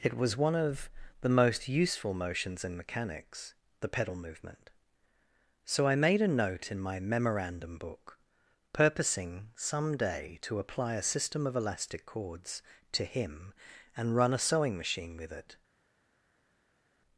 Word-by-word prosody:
It -, -, +1 dB
was 120 Hz, -4 st, +1 dB
one 150 Hz, +5 st, +3 dB
of 150 Hz, -4 st, -1 dB, 0.3 s
the 130 Hz, -, +1 dB
most 125 Hz, -1 st, +5 dB
useful 135 Hz, -, +1 dB
motions 90 Hz, +1 st, -3 dB
in 90 Hz, -1 st, -6 dB
mechanics, 110 Hz, +5 st, -7 dB, 0.3 s
the -, -, -2 dB
pedal 90 Hz, -, -2 dB
movement; 80 Hz, -2 st, -14 dB, 0.9 s
so 145 Hz, -, +2 dB
I 135 Hz, -, +6 dB
made 160 Hz, +9 st, +6 dB
a 215 Hz, -, +5 dB
note 110 Hz, -, 0 dB
in 100 Hz, -, -5 dB
my 95 Hz, 0 st, -5 dB
memorandum 95 Hz, -6 st, -2 dB
book, -, -, -13 dB, 0.6 s
purposing 100 Hz, -, +2 dB
some 150 Hz, +1 st, -1 dB
day 125 Hz, -, -3 dB
to -, -, -4 dB
apply 120 Hz, -3 st, -3 dB
a 105 Hz, -, -4 dB
system 145 Hz, +3 st, +1 dB
of 130 Hz, -1 st, -2 dB
elastic 110 Hz, -5 st, -3 dB
cords 90 Hz, -5 st, -8 dB, 0.3 s
to -, -, +2 dB
him 85 Hz, +7 st, -6 dB, 0.4 s
and 115 Hz, 0 st, -1 dB
run 125 Hz, +1 st, +6 dB
a 130 Hz, -, +1 dB
sewing 150 Hz, -5 st, +3 dB
machine 85 Hz, 0 st, -4 dB
with 80 Hz, -1 st, -12 dB
it. -, -, -14 dB
115 Hz, 145 wpm, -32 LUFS, 90-140 Hz, 0.9 s, I